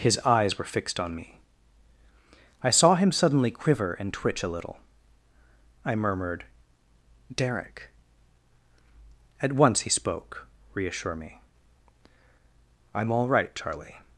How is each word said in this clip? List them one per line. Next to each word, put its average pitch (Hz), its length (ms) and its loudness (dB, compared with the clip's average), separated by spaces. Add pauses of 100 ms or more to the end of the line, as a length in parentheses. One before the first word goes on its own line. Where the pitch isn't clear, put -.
His 117 240 2
eyes 110 320 4
were - 80 -8
fixed - 340 -6
on 85 160 -6
me. - 280 -14 (1200)
I 127 80 2
saw 170 240 8
him 185 160 4
suddenly 135 400 4
quiver 110 440 0
and 98 180 -8
twitch - 320 -2
a 92 40 -4
little. 85 300 -8 (1040)
I 120 120 -2
murmured, 92 480 -2 (920)
"Derek" - 540 -6 (1500)
At 139 80 0
once 131 300 4
he - 80 -8
spoke, - 580 -6 (260)
reassure 90 440 -6
me. 80 240 -16 (1500)
"I'm 107 160 -2
all 120 160 0
right, 123 300 0
Charlie. 78 400 -10 (200)